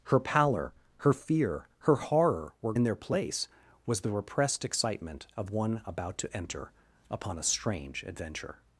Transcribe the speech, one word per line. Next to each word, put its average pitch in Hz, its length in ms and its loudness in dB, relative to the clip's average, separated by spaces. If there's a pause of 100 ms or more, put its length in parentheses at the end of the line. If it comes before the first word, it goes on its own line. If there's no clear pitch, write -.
Her 131 140 6
pallor, 131 540 2 (240)
her 143 160 6
fear, 139 540 0 (120)
her 151 160 6
horror 135 640 2
were 110 140 -2
in 120 80 6
their 110 120 4
place - 540 -4 (380)
was 117 140 0
the 110 100 -2
repressed 104 540 0
excitement 82 640 -4 (100)
of 98 140 -6
one 110 340 0
about 90 340 -6
to - 180 -8
enter 85 340 -8 (400)
upon 95 280 -6
a 76 40 -8
strange 73 600 -4
adventure. - 560 -10 (180)